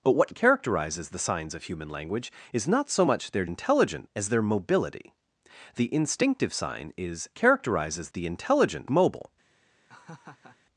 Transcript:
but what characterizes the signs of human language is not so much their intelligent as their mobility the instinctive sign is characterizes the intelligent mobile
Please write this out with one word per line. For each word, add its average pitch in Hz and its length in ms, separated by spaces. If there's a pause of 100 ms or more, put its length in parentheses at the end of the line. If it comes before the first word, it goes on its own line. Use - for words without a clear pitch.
but 131 100
what - 220
characterizes 85 720
the 90 100
signs 80 340
of 82 100
human 78 260
language 80 420 (220)
is 117 140
not 254 220
so 185 160
much 131 280
their 95 140
intelligent 87 680
as 101 140
their 117 120
mobility 107 720 (640)
the 120 180
instinctive 156 600
sign 67 440
is 85 380
characterizes 87 800
the 85 120
intelligent 101 640
mobile 156 420 (1500)